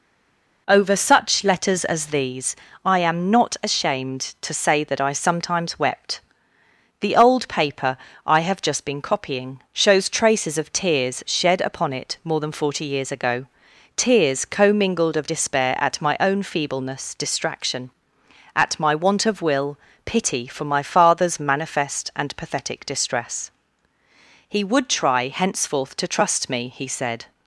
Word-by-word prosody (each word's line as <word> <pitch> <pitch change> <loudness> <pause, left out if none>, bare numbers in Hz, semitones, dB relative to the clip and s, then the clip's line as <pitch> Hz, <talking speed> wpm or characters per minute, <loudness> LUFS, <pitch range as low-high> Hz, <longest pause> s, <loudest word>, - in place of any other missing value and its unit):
Over 200 0 +5
such 260 0 +5
letters 185 -1 +1
as 160 -2 -2
these 130 -3 -2 0.3
I 190 0 +4
am 170 +2 0
not 235 +2 +4
ashamed 130 -10 -1
to - - -6
say 150 -1 +2
that 140 -2 -4
I 140 +1 0
sometimes 170 +1 -1
wept; - - -2 0.8
the 205 - 0
old 245 +1 +7
paper 135 -4 -1 0.3
I 155 0 +5
have 195 +3 -3
just 150 -4 -1
been 145 0 -7
copying 135 -10 -5
shows 195 -2 +5
traces 220 -9 +2
of 155 -1 -5
tears 135 -9 0
shed 180 +1 +3
upon 165 -5 -2
it 130 - -7
more 160 -2 -2
than 150 0 -5
forty 150 0 -3
years 135 -1 -4
ago, 125 -2 -2 0.5
tears 215 - +4
commingled 190 -5 +2
of 150 -1 -3
despair 135 -5 0
at - - 0
my 150 -1 +1
own 195 +1 +2
feebleness, 135 -7 -5
distraction, 125 0 -3 0.6
at - - +2
my 150 -1 +2
want 195 +7 +2
of 200 -5 -1
will, 145 -2 -1 0.3
pity 215 - -1
for 150 - -10
my 145 -1 0
Father's 170 +1 +4
manifest 145 0 -2
and - - -5
pathetic - - -7
distress. - - -3 1.0
He 205 0 -1
would 255 +7 +1
'try 125 - +2
henceforth 150 -4 -2
to 180 - -2
trust' 200 +2 +1
me, 125 -1 -3
he 135 +1 -10
said. 120 -2 -5
155 Hz, 145 wpm, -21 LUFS, 135-190 Hz, 1.0 s, old